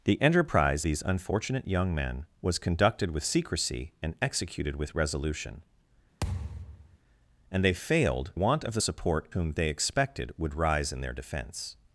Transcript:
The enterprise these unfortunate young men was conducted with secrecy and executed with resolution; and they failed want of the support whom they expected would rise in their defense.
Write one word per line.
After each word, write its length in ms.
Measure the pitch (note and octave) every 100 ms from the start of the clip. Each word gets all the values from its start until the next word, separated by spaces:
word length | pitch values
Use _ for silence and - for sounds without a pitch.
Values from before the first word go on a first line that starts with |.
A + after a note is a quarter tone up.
The 160 | - G2+
enterprise 640 | C#3+ F3 E3 F#2 C#2+ C#2+
these 220 | D#2+ D2
unfortunate 640 | - F#2 - G#2 - C3 -
young 260 | F#2 F#2
men 320 | D#2 C2 C2 C#2+ _
was 160 | F#2+ E2+
conducted 540 | - E2 G#2 - F#2
with 120 | D2+
secrecy 680 | - - - D2+ - B1 - _
and 140 | E2 -
executed 560 | C3 - F2+ - D2 C#2+
with 200 | D2+ -
resolution; 680 | D2+ C#2+ D2+ D2 - G#1+ - _ _ _ _ _ - - - - - - - - _ _ _ _ _
and 160 | F#2+ F#2+
they 80 |
failed 600 | F2 - E3 G#2+ B1+ C2+
want 300 | - G2+ D3
of 100 | -
the 80 | A2
support 480 | - - F#2+ D#2 -
whom 220 | G2 E2
they 180 | D2+ D#2
expected 640 | D2+ - - C3+ - - -
would 180 | D#2+
rise 380 | D2 E2 D2+ D2
in 80 | C2
their 140 | B1+
defense. 640 | B1+ - D2 - - - - _